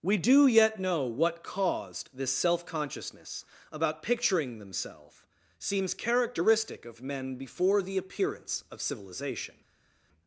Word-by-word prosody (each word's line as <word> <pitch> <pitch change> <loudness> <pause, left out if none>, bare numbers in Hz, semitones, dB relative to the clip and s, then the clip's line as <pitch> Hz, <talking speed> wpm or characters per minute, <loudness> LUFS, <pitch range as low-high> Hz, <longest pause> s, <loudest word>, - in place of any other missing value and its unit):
We 200 +5 +3
do 270 +9 +7
yet 220 -3 +6
know 180 -7 0
what 165 +8 0
caused 140 - -2
this 130 -1 -1
self 175 +2 +2
consciousness 150 -5 -6 0.3
about 155 0 -1
picturing 185 - +1
themselves 100 -5 -8 0.3
seems 195 -2 -1
characteristic 235 - +1
of 120 +1 -13
men 130 -1 -4
before 185 +10 +1
the 190 +1 -2
appearance 385 - -3
of - - -10
civilization. 100 -10 -5
170 Hz, 125 wpm, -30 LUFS, 130-210 Hz, 0.3 s, do